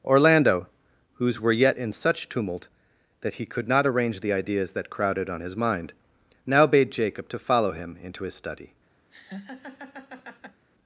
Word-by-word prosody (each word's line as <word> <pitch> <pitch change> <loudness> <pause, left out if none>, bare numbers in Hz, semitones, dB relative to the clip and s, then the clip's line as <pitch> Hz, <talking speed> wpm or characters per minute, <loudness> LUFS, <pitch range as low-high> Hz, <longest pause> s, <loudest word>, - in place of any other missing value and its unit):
Orlando, 140 - +5 0.5
whose 125 -2 -2
were 115 +1 +2
yet 130 +4 +4
in 120 -3 -5
such 165 +10 -2
tumult, 95 -8 -6 0.5
that - - -5
he - - -8
could 120 -2 -7
not 140 +3 +3
arrange 120 -6 0
the 105 - -2
ideas 95 -1 -2
that - - -7
crowded 95 -2 -2
on 85 -3 -7
his 90 +4 -10
mind, 115 -7 -2 0.5
now 140 +4 +7
bade 140 -2 +4
Jacob 110 -4 -4
to - - -8
follow - - +1
him 85 +1 -12
into 90 +2 -13
his 95 - -8
study. - - -12
110 Hz, 155 wpm, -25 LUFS, 95-130 Hz, 0.5 s, now